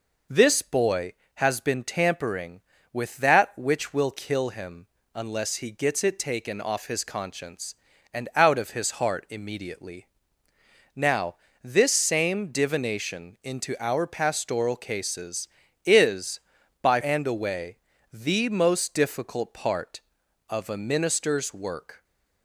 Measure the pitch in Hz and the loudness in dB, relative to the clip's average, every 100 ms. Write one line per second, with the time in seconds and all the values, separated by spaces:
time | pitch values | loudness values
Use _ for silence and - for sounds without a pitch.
0 | _ _ _ 135 269 285 - 135 117 92 | _ _ _ 6 6 6 0 2 2 2
1 | 90 _ _ - 135 120 - 131 117 - | -2 _ _ 0 0 2 -2 -2 -4 2
2 | 175 170 127 95 85 90 _ _ _ 120 | 2 2 -2 -4 -6 -14 _ _ _ -6
3 | 120 - 135 165 202 - 127 151 - 139 | -6 0 6 6 6 -2 0 0 0 0
4 | 139 - - 139 127 110 92 85 90 _ | 0 -2 -4 -2 -2 -6 -12 -12 -20 _
5 | _ 117 113 110 107 - 117 107 143 147 | _ -10 -6 -4 -4 -4 -8 -2 -2 0
6 | 196 190 147 117 117 104 107 107 - 117 | -2 -2 -6 -4 -4 -6 -4 -4 -4 -6
7 | - 110 95 - 87 87 - - _ _ | -6 -6 -8 -10 -14 -12 -14 -14 _ _
8 | _ 120 120 151 165 127 107 120 104 - | _ -10 -4 6 6 6 -2 -4 -4 -2
9 | 117 95 - 110 104 104 90 82 92 87 | -2 -2 -6 -10 -8 -8 -8 -10 -12 -16
10 | _ _ _ _ _ _ _ _ _ - | _ _ _ _ _ _ _ _ _ -2
11 | 147 123 87 - _ _ 123 139 269 - | 0 0 -4 -8 _ _ 0 4 4 4
12 | - 156 165 196 196 135 139 151 120 104 | 2 2 2 -2 -2 0 2 2 -2 -4
13 | - 90 87 - 131 131 - 123 117 135 | -6 -10 -14 -14 -10 -8 -6 -4 -2 0
14 | 170 - 156 151 - 120 120 123 - 104 | -2 0 -2 0 -2 0 0 -2 -6 -6
15 | 92 - 87 87 - _ _ _ - 220 | -6 -8 -8 -10 -10 _ _ _ 6 6
16 | 139 95 90 - _ _ _ _ 131 123 | 6 2 -8 -12 _ _ _ _ 2 2
17 | 143 151 135 113 104 92 85 - _ _ | 2 0 0 -2 -2 -4 -8 -14 _ _
18 | _ 113 123 196 240 208 175 180 - - | _ -6 0 0 2 4 4 4 0 2
19 | 143 - 120 120 113 - 117 92 - - | 2 0 -8 -6 -6 -2 -2 -2 -4 -18
20 | _ _ _ _ _ 110 98 101 107 151 | _ _ _ _ _ -8 -6 -8 -2 0
21 | 165 - 156 143 - 98 98 85 - - | 0 -2 0 -2 -4 -8 -8 -8 -12 -20
22 | _ _ _ _ | _ _ _ _